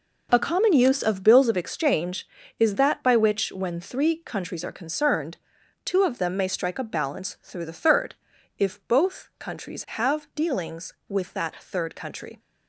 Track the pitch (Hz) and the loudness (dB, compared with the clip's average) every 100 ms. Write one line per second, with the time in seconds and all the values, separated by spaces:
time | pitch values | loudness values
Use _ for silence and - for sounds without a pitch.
0 | _ _ _ 240 240 349 427 294 254 269 | _ _ _ 2 2 2 4 6 4 4
1 | - 190 190 247 247 190 - - 311 170 | 0 2 6 8 6 0 -4 -2 0 2
2 | 175 180 - - - _ 226 196 277 - | -2 -8 -12 -20 -20 _ 0 2 0 2
3 | 247 240 214 214 - 190 185 170 - 240 | 2 4 2 0 -6 -4 -4 -6 -6 0
4 | 311 330 - 208 175 160 139 - 165 - | 0 0 -4 -6 -4 -6 -8 -10 -10 -2
5 | 294 175 143 180 _ _ _ _ - 370 | 0 0 -4 -12 _ _ _ _ -2 0
6 | 381 240 180 190 185 - 180 180 220 160 | 0 0 -2 0 -4 -2 -4 -4 -4 -2
7 | 139 147 185 - - 175 160 165 320 - | -2 -4 -10 -12 -12 -8 -8 -2 2 2
8 | - - _ _ _ _ 196 - _ 247 | 0 -14 _ _ _ _ -2 -2 _ 2
9 | 359 - - _ - 170 - - - - | 2 -4 -20 _ -12 -10 -10 -12 -10 -2
10 | 240 302 - - 330 220 160 165 - _ | -2 -2 -6 -4 -2 -2 -4 -10 -14 _
11 | _ 196 180 196 165 - - 185 165 - | _ -4 -4 -6 -6 -8 -6 -4 -4 -8
12 | 156 - - - _ _ | -10 -10 -14 -16 _ _